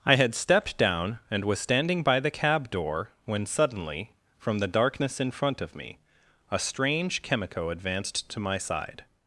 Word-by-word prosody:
I 140 Hz, -, +9 dB
had 130 Hz, -3 st, +4 dB
stepped 180 Hz, -, +3 dB
down 100 Hz, +2 st, +2 dB
and 100 Hz, -2 st, -1 dB
was 105 Hz, -1 st, +1 dB
standing 165 Hz, +7 st, +2 dB
by 130 Hz, -2 st, +5 dB
the 150 Hz, -, +1 dB
cab 150 Hz, -3 st, +1 dB
door 90 Hz, -5 st, -3 dB, 0.2 s
when 105 Hz, -1 st, -3 dB
suddenly, 105 Hz, -, -1 dB, 0.2 s
from 110 Hz, -3 st, -2 dB
the 100 Hz, -, +1 dB
darkness 130 Hz, +8 st, +1 dB
in 130 Hz, -2 st, 0 dB
front 140 Hz, +1 st, -1 dB
of -, -, -7 dB
me, -, -, -12 dB, 0.5 s
a -, -, 0 dB
strange 155 Hz, +7 st, 0 dB
chemico 90 Hz, -9 st, -2 dB
advanced 95 Hz, +3 st, -3 dB
to -, -, -8 dB
my 95 Hz, -2 st, -2 dB
side. 95 Hz, -, -5 dB
115 Hz, 175 wpm, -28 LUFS, 100-140 Hz, 0.5 s, I